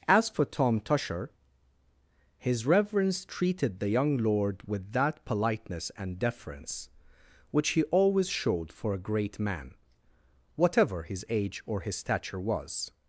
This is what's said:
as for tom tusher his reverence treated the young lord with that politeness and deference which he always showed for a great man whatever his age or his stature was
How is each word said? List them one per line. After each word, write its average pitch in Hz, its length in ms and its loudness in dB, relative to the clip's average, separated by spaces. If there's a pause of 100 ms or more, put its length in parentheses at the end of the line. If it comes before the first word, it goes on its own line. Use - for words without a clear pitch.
as 208 220 6
for - 160 2
tom 120 340 2
tusher 113 520 -2 (1040)
his 120 280 -2
reverence 190 600 2
treated 180 540 0
the 104 100 0
young 135 280 2
lord 104 480 2
with 101 280 -4
that 135 320 0
politeness 107 720 -2
and 92 200 -6
deference - 720 -6 (640)
which 147 200 0
he 160 120 2
always 190 460 4
showed 85 420 -2
for - 220 -4
a 98 40 -4
great 104 400 -2
man 85 380 -4 (800)
whatever 160 460 2
his 95 260 -8
age 101 380 -2
or 104 140 -2
his 98 160 -6
stature - 440 -4
was 92 520 -4 (160)